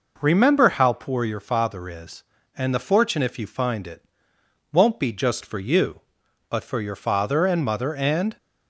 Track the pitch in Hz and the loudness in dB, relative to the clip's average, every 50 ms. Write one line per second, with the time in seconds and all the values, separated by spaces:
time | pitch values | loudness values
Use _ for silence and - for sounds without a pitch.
0 | _ _ _ - - 147 170 190 233 285 294 277 262 196 - - 131 123 117 - | _ _ _ -2 0 2 4 6 4 4 6 4 4 2 4 4 2 2 2 -2
1 | - - 131 123 120 110 107 104 - - 123 117 117 113 101 92 87 90 85 82 | -6 -4 -2 -2 -2 -2 -4 -6 -4 -2 0 0 0 0 -4 -8 -10 -10 -12 -12
2 | 85 85 - - _ _ _ _ _ _ _ - 131 131 127 123 - - 190 214 | -14 -16 -18 -18 _ _ _ _ _ _ _ -6 -4 -2 -2 -2 0 2 2 2
3 | 226 - - 156 135 120 - - 107 - _ - 127 123 117 107 90 87 82 - | 2 2 0 -2 -2 -2 -4 -6 -10 -8 _ -4 -2 -2 -2 -4 -6 -10 -14 -16
4 | _ _ _ _ _ _ _ _ _ _ _ _ _ _ - 160 202 240 226 - | _ _ _ _ _ _ _ _ _ _ _ _ _ _ 4 4 4 4 4 0
5 | - 120 107 98 - 123 117 - - - - 98 95 110 151 185 147 87 78 - | -4 -4 -2 0 -2 -2 -2 -2 -8 -10 -10 -8 -4 0 0 0 0 0 -4 -14
6 | _ _ _ _ _ _ _ _ _ _ - 110 - - - 120 107 101 101 - | _ _ _ _ _ _ _ _ _ _ -6 -6 -4 -4 -6 -6 -4 -6 -8 -6
7 | - 117 104 98 101 104 139 156 175 190 180 170 147 113 107 104 123 143 156 135 | -2 0 0 0 0 0 0 0 0 0 0 0 0 -2 -2 -2 -4 -6 -4 -2
8 | 139 143 151 165 208 220 - _ _ _ _ _ _ | -2 0 0 0 -2 -4 -6 _ _ _ _ _ _